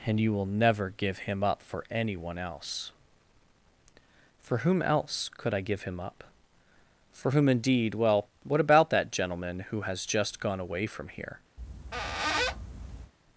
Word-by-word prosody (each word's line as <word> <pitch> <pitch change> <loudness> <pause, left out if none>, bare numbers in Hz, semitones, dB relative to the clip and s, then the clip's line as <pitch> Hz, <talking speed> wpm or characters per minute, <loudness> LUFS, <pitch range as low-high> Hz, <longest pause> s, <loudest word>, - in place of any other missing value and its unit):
"And 110 -1 +1
you 110 0 +3
will 100 -1 -1
never 105 -2 +2
give 95 -2 -2
him 100 0 -4
up 100 - +1
for - - -8
anyone 90 -7 -4
else?" 90 -2 -6 1.5
"For 125 - -2
whom 175 +6 +3
else 150 -2 +1
could 120 - -3
I 100 - 0
give 100 +1 -4
him 90 -2 -7
up?" - - -11 0.9
"For 135 - -2
whom 145 0 +5
indeed! 120 -3 +3
Well, 105 -2 +3 0.2
what 150 +3 +2
about 155 +1 +7
that - - +2
gentleman 90 -1 -3
who 110 -2 -4
has 95 -3 -4
just 105 +3 -1
gone 100 -4 -2
away 90 +3 -3
from - - -10
here?" - - -12
105 Hz, 150 wpm, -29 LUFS, 95-115 Hz, 1.5 s, about